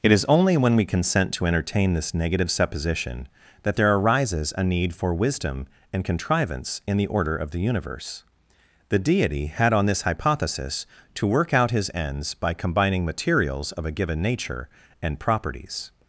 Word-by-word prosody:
It 110 - +6
is 105 -3 +6
only 175 +5 +6
when 125 -4 +4
we 110 -2 +4
consent 90 +2 +1
to - - -1
entertain 85 +3 +1
this 80 -2 -2
negative 85 +2 0
supposition 75 -7 -1 0.3
that 105 - -1
there 105 -3 +5
arises 100 - +2
a 95 - 0
need 90 -1 0
for 90 -1 -2
wisdom 85 - -2 0.3
and 95 -1 -2
contrivance 85 -8 -2
in 100 -1 0
the 100 0 +2
order 95 -7 -1
of 75 -1 -6
the 85 - -6
universe. 110 +1 -4 0.6
The 105 - +3
Deity 95 - +1
had 115 +9 +3
on 100 -2 +4
this 100 -2 +1
hypothesis 145 - -1 0.3
to - - -1
work 150 +11 +2
out 125 -3 +5
his 105 -5 0
ends 75 -3 -4
by 85 0 -3
combining 95 +1 +1
materials 70 -3 0
of 85 - -8
a 80 - -4
given 80 -1 -3
nature 100 - -3 0.3
and 75 -4 -4
properties. 110 -1 -3
95 Hz, 170 wpm, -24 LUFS, 80-110 Hz, 0.6 s, It